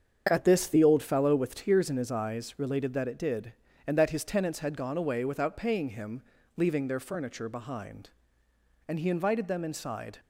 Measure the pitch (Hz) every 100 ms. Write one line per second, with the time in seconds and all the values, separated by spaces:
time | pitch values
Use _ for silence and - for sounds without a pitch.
0 | _ _ - 165 180 180 - 160 156 151
1 | - 139 143 143 123 - - 190 160 131
2 | 120 117 110 113 117 - 135 139 135 131
3 | 127 117 165 113 113 - _ _ - 151
4 | 156 156 - 208 185 156 147 147 127 156
5 | 160 120 131 143 147 - 233 214 139 104
6 | 104 123 - _ _ - 175 151 135 131
7 | - 190 127 - 113 120 117 123 101 104
8 | 104 _ _ _ _ _ _ _ - 160
9 | 175 175 196 226 185 175 160 151 143 110
10 | 113 -